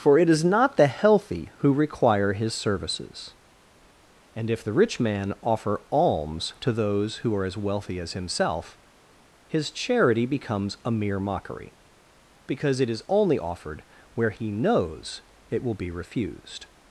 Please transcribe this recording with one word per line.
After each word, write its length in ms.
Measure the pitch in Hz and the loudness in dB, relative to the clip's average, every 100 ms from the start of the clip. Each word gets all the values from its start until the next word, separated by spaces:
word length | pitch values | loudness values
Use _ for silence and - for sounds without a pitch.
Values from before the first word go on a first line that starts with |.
For 160 | 151 143 | 8 6
it 140 | 175 | 6
is 120 | 156 | 4
not 340 | 170 208 269 - | 4 4 2 4
the 100 | 147 | 4
healthy 640 | - 208 208 - 87 - - | 6 6 6 2 -8 -8 2
who 120 | 143 | 2
require 640 | 139 151 - 127 104 101 | 4 0 2 4 4 2
his 220 | 101 113 | 0 -2
services. 800 | - 110 95 - - - - - - _ _ _ - - _ - - _ | -2 -2 -2 -2 -6 -8 -16 -20 -20 _ _ _ -20 -20 _ -20 -20 _
And 160 | 110 113 | -8 -4
if 140 | 113 | -2
the 100 | - | 0
rich 260 | 117 208 - | 2 2 2
man 360 | 117 101 98 101 | 0 0 -4 -4
offer 420 | 120 110 107 104 - | -2 -2 0 -4 -2
alms 640 | 139 170 90 76 80 - - | 2 2 0 -4 -6 -8 -4
to 100 | - | -4
those 460 | 110 104 101 107 - | -2 0 0 -2 -4
who 180 | 120 | -2
are 100 | 101 | -2
as 100 | 95 | -2
wealthy 440 | 107 101 101 - 90 | -4 -4 -4 -6 -8
as 140 | 85 | -8
himself, 640 | 98 92 - 185 82 - - - _ _ _ _ _ | -8 -6 -2 -2 -2 -8 -20 -20 _ _ _ _ _
his 240 | _ 160 147 | _ -4 -4
charity 560 | - - 247 151 110 | -8 -2 2 4 4
becomes 520 | 123 139 - 104 98 - | 0 -2 -2 -2 -2 -4
a 60 | 123 | -4
mere 300 | 113 104 98 | -2 -2 -2
mockery, 560 | 98 92 - - - _ - _ _ _ _ _ - | -2 -4 -8 -14 -14 _ -20 _ _ _ _ _ -8
because 320 | 135 147 131 | -4 -2 0
it 100 | 123 | 0
is 140 | 113 - | -2 -2
only 300 | 202 202 135 | 0 2 0
offered 460 | 85 87 78 78 - - - | -2 -8 -10 -14 -16 -20 -12
where 160 | - 113 | -2 -2
he 180 | - 110 | -2 -6
knows 720 | 104 180 220 85 78 - - - - - | -2 0 0 0 -8 -14 -16 -18 -20 -6
it 100 | 117 | -4
will 140 | 120 | -4
be 160 | 107 98 | -4 -6
refused. 720 | 87 85 135 95 - - - - - _ | -8 -6 -4 -4 -8 -16 -18 -18 -20 _